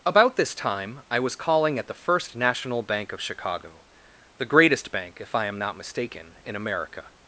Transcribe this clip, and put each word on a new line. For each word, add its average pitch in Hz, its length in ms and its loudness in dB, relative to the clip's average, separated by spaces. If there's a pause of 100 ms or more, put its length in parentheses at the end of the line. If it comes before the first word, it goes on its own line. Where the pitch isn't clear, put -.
About 208 320 6
this 147 200 0
time 104 460 -4 (100)
I 120 80 2
was 127 160 0
calling 156 420 2
at 107 80 -4
the - 80 -10
First - 420 -2
National 123 500 0
Bank 104 280 -4
of 98 100 -10
Chicago, - 640 -8 (540)
the 127 80 -6
greatest 151 480 4
bank, 90 280 -8
if - 140 -8
I 110 120 0
am 101 120 -6
not 101 180 -4
mistaken, 92 580 -10 (100)
in 110 100 -10
America. 98 540 -6 (180)